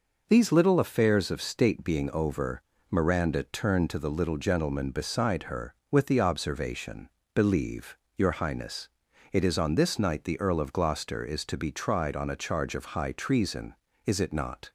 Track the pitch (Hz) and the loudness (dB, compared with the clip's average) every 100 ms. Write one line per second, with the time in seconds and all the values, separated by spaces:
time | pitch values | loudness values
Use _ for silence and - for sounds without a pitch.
0 | _ _ _ 233 214 156 180 180 117 - | _ _ _ 6 8 6 6 4 2 4
1 | 110 104 90 90 - - 120 - - 78 | 4 4 2 -6 -6 2 2 4 0 0
2 | 69 78 78 69 65 65 _ _ _ 87 | 0 0 -2 -2 -4 -6 _ _ _ 0
3 | 80 90 85 71 67 - 107 92 82 85 | 2 2 2 0 -4 -4 0 2 2 0
4 | 76 78 82 76 98 90 76 69 67 69 | -2 0 -2 0 0 0 0 -2 -4 -4
5 | - - 117 85 - 64 60 _ _ 143 | -4 -2 0 -2 -6 -10 -10 _ _ 0
6 | - 131 92 78 - 69 67 60 - 52 | 2 2 2 0 -4 -4 -6 -6 -10 -14
7 | 52 _ _ - 104 92 58 57 - - | -18 _ _ 2 4 2 0 -8 -14 -20
8 | _ - 92 - 82 64 58 - - _ | _ 0 0 0 -6 -6 -8 -12 -14 _
9 | _ _ - 101 90 82 78 85 175 - | _ _ -2 0 2 2 2 2 2 0
10 | 98 76 - 82 98 82 73 - 80 73 | -2 -2 -4 -2 0 0 -2 0 0 -2
11 | - 57 60 78 - 71 76 - - 98 | -6 -8 -6 -6 -6 -4 -4 -4 -2 0
12 | 76 69 71 69 - 85 67 73 - 87 | -2 -4 -6 -6 -4 -4 -2 -6 -6 -6
13 | 69 64 - 135 90 64 57 - _ _ | -4 -6 -2 0 0 -4 -12 -16 _ _
14 | - 95 90 76 64 67 - | -4 -2 -2 -2 -4 -10 -16